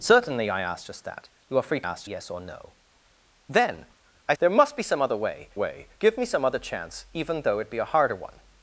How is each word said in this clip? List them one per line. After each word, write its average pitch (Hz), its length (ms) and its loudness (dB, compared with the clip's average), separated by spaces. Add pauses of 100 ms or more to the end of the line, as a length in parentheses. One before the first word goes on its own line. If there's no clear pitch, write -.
"Certainly; 143 480 4
I 95 120 -2
ask 87 260 -6
just - 180 -16
that. - 240 -12 (180)
You 131 120 2
are 120 40 0
free 151 160 -2
to - 80 -6
ask 87 260 -6
yes 95 260 -10
or 90 120 -8
no!" - 320 -16 (760)
"Then, 135 380 0 (420)
I. 147 100 4
There 175 120 4
must 277 260 4
be 226 80 -4
some 147 180 0
other 120 140 2
way 101 360 -4
way! 101 460 -4
Give 214 200 4
me 247 80 -2
some 156 180 0
other 131 140 2
chance, - 560 -8
even 151 260 -4
though 104 180 0
it 107 120 -6
be 117 80 -6
a 107 80 -2
harder 139 280 2
one!" 87 260 -12 (220)